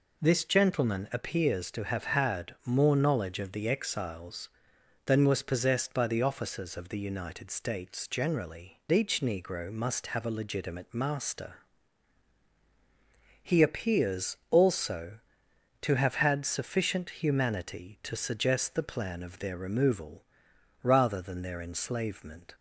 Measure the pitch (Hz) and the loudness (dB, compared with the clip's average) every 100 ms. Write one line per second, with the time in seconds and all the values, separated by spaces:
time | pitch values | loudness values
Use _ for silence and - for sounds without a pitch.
0 | _ _ 156 175 - 196 196 - 123 98 | _ _ 4 4 4 4 4 4 2 0
1 | 101 120 - 165 156 95 87 - 101 113 | -4 -6 -2 0 2 0 -4 -6 -4 -4
2 | - 135 131 92 87 - - 127 147 139 | 0 0 0 -2 -6 -10 0 4 6 6
3 | 143 135 95 92 95 107 110 135 - - | 4 2 0 -4 -6 -4 -2 -2 -4 -6
4 | 90 82 87 - - _ _ _ _ _ | -6 -8 -12 -12 -14 _ _ _ _ _
5 | - 135 139 139 - 127 127 127 - - | 2 4 6 2 0 0 2 0 0 -2
6 | 117 113 131 - 107 - 90 - 87 104 | 0 2 0 -2 -8 -6 -8 -10 -6 -6
7 | 101 98 87 85 95 - - 104 90 - | -4 -4 -6 -10 -12 -6 -4 -4 -8 -12
8 | - - 147 147 82 80 90 _ - 180 | -6 -2 0 -2 -4 -12 -16 _ 2 2
9 | 214 - 127 98 - 87 87 110 123 - | 4 0 0 -2 -4 -6 -4 -4 -4 -4
10 | - 117 113 110 107 101 90 85 - 117 | -4 -4 -2 -4 -4 -4 -4 -8 -8 -4
11 | 135 147 - - 90 - _ _ _ _ | -2 -2 -6 -8 -12 -14 _ _ _ _
12 | _ _ _ _ _ _ _ _ _ _ | _ _ _ _ _ _ _ _ _ _
13 | _ _ _ _ - 175 151 - 226 214 | _ _ _ _ 2 6 6 4 0 2
14 | 104 92 - - _ 170 185 - - 87 | 2 0 -6 -10 _ 6 6 4 -6 -6
15 | 85 107 _ _ _ _ _ _ - 131 | -8 -14 _ _ _ _ _ _ 0 2
16 | 139 - 151 143 139 - - 190 180 185 | 2 2 2 2 -2 -4 -2 -2 0 -2
17 | 175 - 151 139 127 101 - 90 90 107 | -6 -2 2 2 2 -2 -6 -10 -12 -14
18 | - - - 110 131 131 - - 147 - | -10 -6 -4 0 2 2 0 -4 -4 -6
19 | 95 87 87 90 98 90 92 110 139 101 | -4 -6 -8 -6 -6 -4 -2 4 4 2
20 | 78 78 _ _ _ _ _ _ 123 131 | -4 -14 _ _ _ _ _ _ 4 6
21 | 123 98 90 90 90 87 85 87 - 120 | 6 2 -4 -6 -4 -6 -6 -8 -4 -4
22 | 113 95 78 80 87 - | -4 -6 -12 -16 -18 -20